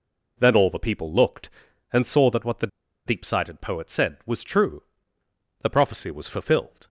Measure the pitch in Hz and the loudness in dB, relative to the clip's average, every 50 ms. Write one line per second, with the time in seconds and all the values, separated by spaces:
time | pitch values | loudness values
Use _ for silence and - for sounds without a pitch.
0 | _ _ _ _ _ _ _ _ 123 123 110 107 98 90 - - - 90 85 - | _ _ _ _ _ _ _ _ 4 6 6 6 4 4 0 -2 -4 -4 -4 -4
1 | 82 78 80 113 123 - _ - - - _ - _ _ _ _ _ _ - 123 | -6 -2 2 2 2 2 _ -12 -20 -20 _ -20 _ _ _ _ _ _ -2 0
2 | 123 - - 147 139 123 110 113 - 120 117 _ - 101 _ _ _ _ _ _ | 0 2 2 4 4 4 2 0 -4 -4 -4 _ -6 -8 _ _ _ _ _ _
3 | _ - 117 - - - 113 95 82 - - - - - 95 82 80 - - - | _ -6 -6 -4 -2 -2 -2 -2 -2 -4 -10 -12 -8 -8 -8 -8 -8 -6 -2 -2
4 | 135 87 73 _ _ - 117 - - - - 202 208 - - 71 _ _ _ _ | -2 -2 -4 _ _ -6 -6 -6 -6 -2 0 0 0 0 -4 -14 _ _ _ _
5 | _ _ _ _ _ _ _ _ _ _ _ _ - - - 143 143 - - - | _ _ _ _ _ _ _ _ _ _ _ _ -6 0 2 2 2 2 0 -10
6 | - 92 76 73 - - - 101 - - 160 131 60 - _ _ - - | -8 -8 -10 -10 -12 -8 -8 -8 -2 0 0 0 0 -8 _ _ -20 -20